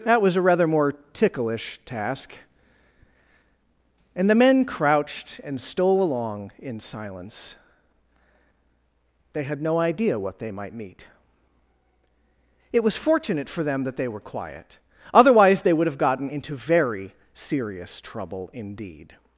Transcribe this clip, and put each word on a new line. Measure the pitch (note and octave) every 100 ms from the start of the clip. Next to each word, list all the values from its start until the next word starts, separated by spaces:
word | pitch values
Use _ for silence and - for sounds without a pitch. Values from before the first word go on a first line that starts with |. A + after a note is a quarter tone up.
That | A3+ A#3
was | F#3+
a | F3+
rather | F3+ F3 E3
more | D#3 C#3+ C#3 _
ticklish | - G#3 - A2+ A2+ - -
task, | - A#2+ G#2 C3+ - - _ _ _ _ _ _ _ _ _ _ _ _ _ _ _ _ _
and | - F#3+
the |
men | A3 B3+ C4+
crouched | B3+ - D3 D3+ D3 - - -
and | D3 C3+
stole | - - F#3 F#3+
along | F#3 B2 A2+ G#2 G2+ -
in | D3 A2
silence. | - A2+ G#2+ F#2+ F#2+ - - - _ _ _ _ _ _ _ _ _ _ _ _ _ _ _ _ _
They | D#3
had | C3+ C#3+
no | D#3 E3
idea | E3 D#3+ A3+ A#2
what | F#2+ -
they | A2
might | G2 G2+
meet. | A2+ G2 F2+ - _ _ _ _ _ _ _ _ _ _ _ _ _ _ _ _
It | A#3+
was | G#3+ -
fortunate | D#4 D#4+ - D#3+ C3
for | -
them | D3 C3+
that | C3 B2+
they | B2+
were | G#2
quiet. | - A#2+ E2+ C#2+ - - _ _ -
Otherwise | G#3+ B3 A3+ F#3+ F#3+
they | F#3
would | D#3+ E3
have | C#3
gotten | D3 C3+ C#3
into | D3 -
very | C#3 C3+ E3+ C3+ G2+ F#2+ _ _
serious | - - C#3+ A2 F#2 F2+ -
trouble | - A#2 F#2 F#2+ F#2
indeed. | B2 G2+ G2+ G2 D2+ D#2+ - _